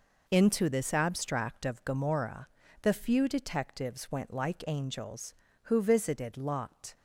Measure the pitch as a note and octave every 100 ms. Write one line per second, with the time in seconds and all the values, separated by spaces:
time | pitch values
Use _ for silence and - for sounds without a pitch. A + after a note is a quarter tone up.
0 | _ _ _ F#3 G3+ - E3 C3+ - D#3
1 | E3 F3+ - B2+ A2+ - C3 A#2 - C3+
2 | C#3+ D#3 A2+ A2+ C3+ _ - - G#3+ G3
3 | - B3 C4+ C#4 - D#3 B2+ - C3 A#2+
4 | - C#3 - B2+ C#3 F3+ - D3 C3+ B2+
5 | G#2 A#2+ - - _ _ - A3+ G3+ A3+
6 | F#3 C#3+ A#2+ C3 C#3 C#3+ A#2 _ - -